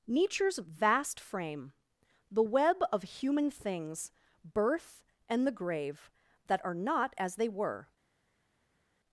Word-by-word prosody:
Nature's 385 - +3
vast 215 - +2
frame, 150 -8 -7 0.6
the 220 +2 +4
web 280 - +5
of 205 - +1
human 285 +9 0
things. 165 - -6 0.3
Birth 215 - -1 0.2
and 235 +3 +2
the 280 - +3
grave, 160 - -5 0.4
that 190 -1 +1
are 185 -1 -2
not 265 - 0
as 185 -1 -2
they 225 +1 +1
were. 210 -1 -4
215 Hz, 120 wpm, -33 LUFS, 175-275 Hz, 0.6 s, web